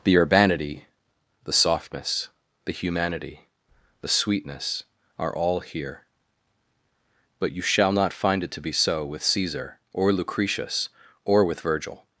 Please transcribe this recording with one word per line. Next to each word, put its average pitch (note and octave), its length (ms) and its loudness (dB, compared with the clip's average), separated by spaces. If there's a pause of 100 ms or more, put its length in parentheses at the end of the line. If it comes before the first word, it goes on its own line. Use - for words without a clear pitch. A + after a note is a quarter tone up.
The F#2 140 6
urbanity, E2+ 680 4 (560)
the - 100 -6
softness, - 760 -2 (360)
the F2 60 -4
humanity, E2+ 720 -4 (600)
the - 60 -10
sweetness - 760 -4 (360)
are D#2+ 160 -4
all F2 240 0
here. C#2 420 -10 (1400)
But E2+ 120 -2
you F2+ 100 -8
shall G2 300 2
not G2 200 2
find F#2+ 320 0
it E2+ 80 -8
to D2+ 100 -12
be D#2 100 -6
so D#2 340 0
with D2 180 -8
Caesar, D2+ 540 -4 (160)
or F#2+ 180 4
Lucretius, - 800 -2 (340)
or G2+ 220 4
with E2 160 -4
Virgil. D#2+ 420 -4 (160)